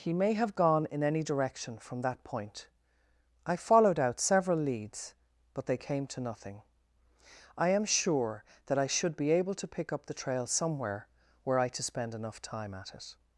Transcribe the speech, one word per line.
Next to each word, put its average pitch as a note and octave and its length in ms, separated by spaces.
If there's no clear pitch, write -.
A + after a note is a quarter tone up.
He E3 100
may F#3+ 200
have G#3+ 220
gone D#3 320
in D3 160
any D3+ 180
direction C3+ 560
from B2 240
that B2 220
point. - 460
I F3 100
followed G#3+ 440
out B2 200
several F#3 380
leads, A#2+ 560
but - 140
they C3 100
came C#3 300
to - 120
nothing. G#2+ 440
I E3+ 140
am G3+ 160
sure B2 580
that C#3 140
I C#3 80
should E3 280
be C#3+ 140
able F3+ 240
to F#3+ 140
pick - 260
up - 140
the - 80
trail B2+ 320
somewhere C3 600
were C3 140
I B2+ 120
to - 120
spend A#2 320
enough A2 260
time G#2+ 340
at - 200
it. - 220